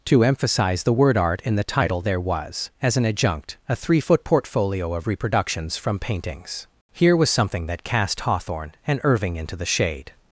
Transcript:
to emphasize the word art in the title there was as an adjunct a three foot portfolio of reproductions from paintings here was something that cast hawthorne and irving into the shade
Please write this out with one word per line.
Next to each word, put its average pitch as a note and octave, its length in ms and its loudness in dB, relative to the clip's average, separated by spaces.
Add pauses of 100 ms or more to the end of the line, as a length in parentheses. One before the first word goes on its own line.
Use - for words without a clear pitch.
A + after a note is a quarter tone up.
to B2+ 180 6
emphasize A2+ 600 0
the B2 100 2
word C3 220 4
art F2+ 280 0
in A2+ 120 0
the G#2 80 0
title F2+ 380 0
there F#2 180 -2
was F2 520 -6 (100)
as B2+ 160 2
an A#2+ 80 2
adjunct G2+ 520 -2 (120)
a C3 60 0
three E3 260 2
foot - 240 2
portfolio G2 720 0
of E2 120 -4
reproductions G2 680 -2
from G#2 220 -4
paintings - 680 -8 (240)
here F3 240 4
was D#3+ 140 2
something F#2 360 0
that E2+ 180 -6
cast G#2+ 360 -2
hawthorne E2 540 -4 (120)
and C#3+ 160 0
irving G2+ 340 0
into D#2+ 200 -6
the F2 100 -6
shade D2+ 460 -2 (200)